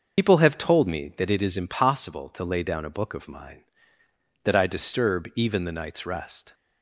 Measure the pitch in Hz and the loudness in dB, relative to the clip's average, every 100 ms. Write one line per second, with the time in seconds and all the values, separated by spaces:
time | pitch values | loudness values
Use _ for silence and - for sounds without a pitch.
0 | _ - 196 175 160 - - 170 98 78 | _ 0 6 8 6 4 2 4 4 -2
1 | 73 - 92 101 98 92 90 - 131 139 | -6 -6 0 0 0 -2 -6 2 2 2
2 | - 78 69 - 87 90 87 80 76 76 | -6 -8 -12 -8 -4 -2 -2 -6 -6 -6
3 | 104 - - 78 71 71 _ _ _ _ | -6 -8 -12 -16 -18 -20 _ _ _ _
4 | _ _ _ _ 107 98 92 90 - - | _ _ _ _ 0 2 2 0 -2 0
5 | 117 90 80 - 117 101 87 82 78 - | 0 -2 -4 -4 -2 -2 -4 -6 -8 -10
6 | 90 87 - - - _ _ _ | -8 -8 -8 -14 -14 _ _ _